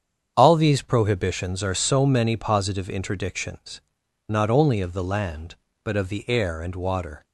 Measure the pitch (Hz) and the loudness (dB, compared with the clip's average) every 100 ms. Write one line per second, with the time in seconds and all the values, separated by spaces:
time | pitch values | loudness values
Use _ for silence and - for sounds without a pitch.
0 | _ _ _ - 139 165 156 139 - 123 | _ _ _ 6 6 8 4 2 0 0
1 | 104 95 95 - 92 92 98 90 - 139 | 2 0 -2 -2 -6 -4 -4 -2 0 2
2 | 139 127 113 113 - 104 101 98 90 98 | 4 2 2 -2 0 0 0 -4 -6 -6
3 | 95 98 98 - - 87 - - _ _ | -6 -6 -6 -6 -10 -12 -18 -20 _ _
4 | _ _ - 107 107 127 156 110 90 92 | _ _ -4 0 2 4 4 2 -2 -4
5 | 90 101 95 78 85 - _ _ - 101 | -4 -4 -4 -8 -14 -18 _ _ -4 -4
6 | 92 101 - 120 92 82 87 90 90 92 | -4 -6 -2 0 0 -4 -8 -6 -4 -4
7 | 78 76 _ | -4 -14 _